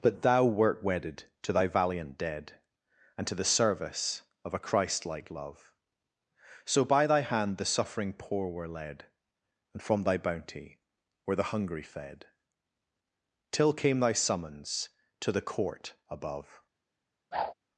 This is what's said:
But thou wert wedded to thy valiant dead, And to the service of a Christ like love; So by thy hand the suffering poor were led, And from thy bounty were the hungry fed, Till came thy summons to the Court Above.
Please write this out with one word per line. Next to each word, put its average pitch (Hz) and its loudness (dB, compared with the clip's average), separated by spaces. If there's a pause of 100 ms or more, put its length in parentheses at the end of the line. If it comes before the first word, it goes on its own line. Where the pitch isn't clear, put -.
But 107 2
thou 127 6
wert 107 4
wedded 85 -2 (180)
to 101 -2
thy 95 4
valiant 90 0
dead, 76 -6 (580)
And - -4
to 98 -4
the 90 -2
service - 0 (200)
of 90 -6
a 95 -4
Christ - 0
like 78 -8
love; 73 -12 (920)
So - 4
by 139 6
thy 151 4
hand 107 0
the - -4
suffering 104 -2
poor 98 -4
were 85 -6
led, 78 -10 (680)
And 101 -10
from 104 2
thy 95 4
bounty 80 -6 (480)
were 98 2
the 95 0
hungry 87 -4
fed, 73 -14 (1300)
Till 151 4
came 135 2
thy 120 4
summons 80 -4 (300)
to - -2
the 95 0
Court - -6 (160)
Above. 73 -10 (1160)